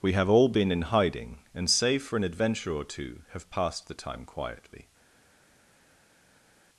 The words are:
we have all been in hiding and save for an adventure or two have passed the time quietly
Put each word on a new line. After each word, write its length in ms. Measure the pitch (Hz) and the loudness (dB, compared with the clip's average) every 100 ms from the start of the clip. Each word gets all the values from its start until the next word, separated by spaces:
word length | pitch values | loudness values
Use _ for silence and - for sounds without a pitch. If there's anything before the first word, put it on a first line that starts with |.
we 100 | 95 | 2
have 160 | 95 95 | 2 6
all 180 | 113 127 | 6 6
been 240 | 110 95 | 4 2
in 180 | 87 82 | 0 2
hiding 540 | 113 90 67 58 - _ | 2 2 -2 -12 -18 _
and 160 | - 90 | -6 0
save 320 | - 120 139 | 2 2 -2
for 160 | 139 117 | -2 -2
an 60 | |
adventure 500 | 95 85 113 110 92 | -2 0 0 0 -4
or 100 | 76 | -6
two 380 | 69 - 67 60 - | -6 -10 -10 -12 -16
have 180 | 90 - | -16 -8
passed 380 | - 87 - - | -2 -2 -4 -12
the 60 | |
time 300 | - 73 64 | -12 -10 -12
quietly 640 | 64 - 62 58 - - - _ _ _ _ _ _ _ _ _ _ _ _ _ _ _ _ _ _ | -12 -8 -8 -10 -18 -20 -20 _ _ _ _ _ _ _ _ _ _ _ _ _ _ _ _ _ _